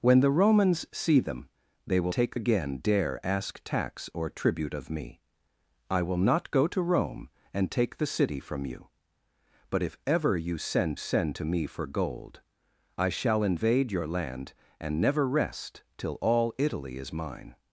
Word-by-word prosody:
When 125 +1 +8
the 140 +1 +5
Romans 190 0 +5
see 155 -5 +4
them 65 - -5 0.4
they 95 - +2
will 90 0 0
take 120 +6 0
again 100 - 0
dare 100 +6 +1
ask 95 +1 -2
tax - - -4
or 80 -2 -3
tribute 80 -3 -1
of 75 -1 -7
me. 70 -6 -7 0.7
I 95 -1 +2
will 90 +1 -2
not 105 - +2
go 140 +2 +5
to 185 +1 -1
Rome 175 0 0 0.2
and 95 -2 0
take 120 -1 0
the 150 - +1
city 75 - 0
from 70 +1 -6
you, 60 - -9 0.8
but - - 0
if - - -3
ever 150 - +3
you 85 0 -3
send 75 0 0
send 75 0 -1
to - - -5
me 80 -1 0
for - - -6
gold, - - -4 0.6
I - - +2
shall 110 -1 +1
invade 110 +6 +2
your 85 -4 -1
land 70 -6 -5 0.3
and 75 +1 -3
never 145 +4 +3
rest 145 +4 -2
till - - -5
all 115 0 +3
Italy 70 - -2
is 65 +2 -8
mine." 80 -6 -8
95 Hz, 175 wpm, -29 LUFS, 80-130 Hz, 0.8 s, When